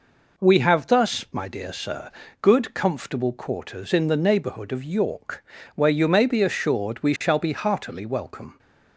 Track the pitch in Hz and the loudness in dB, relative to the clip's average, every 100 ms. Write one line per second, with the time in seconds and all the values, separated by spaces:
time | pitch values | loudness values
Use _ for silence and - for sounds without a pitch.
0 | _ _ _ _ 185 190 143 165 - 247 | _ _ _ _ 4 6 4 2 4 2
1 | 226 - - - 95 101 92 - - 73 | 2 -2 -8 -8 -8 -8 -10 -10 -8 -8
2 | - - - _ - 247 226 - 190 143 | -10 -18 -20 _ 6 6 2 -2 -2 -2
3 | - 139 123 120 - 95 - 92 101 175 | -6 -4 -4 -4 -6 -6 -6 -12 -2 0
4 | 160 151 180 208 127 110 104 131 139 196 | 2 2 2 2 -2 -10 -8 -8 -4 -2
5 | 98 - - - _ - - - 151 151 | -2 -4 -12 -14 _ -20 -16 0 2 4
6 | 160 185 254 226 190 - 160 120 101 123 | 4 4 4 2 0 0 0 0 -2 -2
7 | 143 147 - 151 165 143 208 202 - 90 | -2 0 0 0 0 -2 -2 -2 -6 -10
8 | 110 123 80 - - - _ _ _ | -6 -6 -6 -14 -16 -18 _ _ _